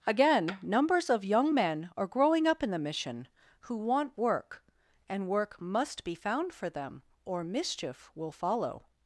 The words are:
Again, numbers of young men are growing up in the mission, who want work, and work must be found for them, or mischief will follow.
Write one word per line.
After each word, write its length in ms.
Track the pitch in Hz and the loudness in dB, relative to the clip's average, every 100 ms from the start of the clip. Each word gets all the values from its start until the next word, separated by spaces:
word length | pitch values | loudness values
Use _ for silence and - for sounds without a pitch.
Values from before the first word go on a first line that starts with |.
| - | 0
Again, 500 | 220 285 269 165 190 | 4 6 4 2 -4
numbers 480 | - 220 311 359 339 | 0 2 4 2 4
of 120 | 233 | 0
young 320 | 196 214 294 | 4 2 4
men 360 | 294 175 156 170 - | 2 2 -2 -6 -6
are 100 | 190 | -4
growing 400 | 247 294 320 320 | 4 4 6 2
up 160 | 320 | 2
in 60 | 233 | 0
the 80 | 175 | -2
mission, 500 | 147 151 139 120 127 _ _ _ | -2 -4 -6 -8 -12 _ _ _
who 140 | - 233 | -8 -4
want 400 | 220 262 294 - | 0 0 0 -2
work, 480 | 240 165 - - _ _ _ _ _ | 0 0 -4 -20 _ _ _ _ _
and 180 | 196 185 | -6 0
work 320 | 202 208 - | -2 -2 -6
must 440 | 175 208 285 - | -4 -2 -2 -6
be 120 | - 170 | -8 -6
found 380 | 202 247 359 | -4 -2 -4
for 160 | - 175 | -6 -6
them, 320 | 151 139 135 _ _ - | -6 -8 -12 _ _ -8
or 180 | 180 | -6
mischief 720 | 170 233 359 - 143 123 - | -4 -4 -4 -6 -8 -10 -16
will 180 | 156 160 | -10 -10
follow. 540 | - 175 233 143 - _ _ | -4 -2 0 -2 -6 _ _